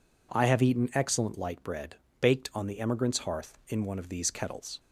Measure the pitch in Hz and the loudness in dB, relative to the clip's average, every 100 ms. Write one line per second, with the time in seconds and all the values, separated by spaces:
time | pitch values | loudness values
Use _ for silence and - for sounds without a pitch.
0 | _ _ _ 113 123 127 127 120 120 139 | _ _ _ 2 4 6 4 4 2 0
1 | 135 - 107 101 90 87 - 78 73 - | 0 0 -2 -2 -6 -6 -8 -8 -8 -14
2 | _ _ 123 131 - 107 101 101 113 120 | _ _ 4 4 -2 -6 -6 -2 -2 0
3 | 123 120 - 80 - - - 110 101 98 | 0 -2 -4 -6 -6 -20 -6 -4 -2 -4
4 | 87 90 85 - - - - - _ | -6 -4 -4 -4 -6 -6 -12 -16 _